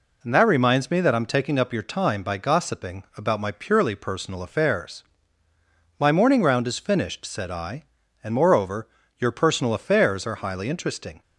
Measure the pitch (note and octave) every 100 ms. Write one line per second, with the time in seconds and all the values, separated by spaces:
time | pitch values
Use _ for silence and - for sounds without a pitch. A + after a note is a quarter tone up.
0 | _ _ B2 C#3 A3+ D3 B2 C3 C3 F3
1 | E3+ A#2 A#2 C#3 C#3 C#3 B2 A2+ - -
2 | F3+ G#2 G2 G2+ C3+ E3 - - F#2 F#2
3 | - - G#2+ G#2+ G#2 - - G#3+ D3+ G2+
4 | - F#2+ - F#2 F2+ - D#3 F#2+ - -
5 | _ _ _ _ _ _ _ _ _ _
6 | D3 D#3+ B3 C4+ D#3+ B2 B2 - - G3
7 | F2 - - - F2+ F2 E2+ C3+ _ _
8 | _ _ A2+ A#2 E3+ C#3+ F#2 G2+ - _
9 | _ _ B2 - D#3+ - B2 A2 - G#3
10 | D3+ G2 A2+ G#2 G2+ F#2 A2 E3+ - -
11 | F#2+ D#2 _